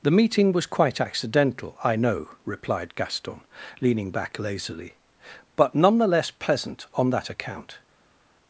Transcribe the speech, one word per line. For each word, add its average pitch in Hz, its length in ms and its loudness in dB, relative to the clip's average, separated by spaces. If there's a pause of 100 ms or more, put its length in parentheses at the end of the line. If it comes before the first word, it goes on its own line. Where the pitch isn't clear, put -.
'The 147 80 2
meeting 202 400 4
was 175 140 0
quite - 340 0
accidental, 127 840 -2
I 117 120 2
know,' 110 360 0 (120)
replied 98 520 -6
Gaston, - 460 -8 (400)
leaning 113 280 0
back - 300 -8
lazily; 92 580 -10 (580)
'but 139 200 4
none 196 240 6
the 226 80 4
less 170 240 2
pleasant - 640 -4
on 127 160 4
that 113 180 -2
account. - 520 -14 (680)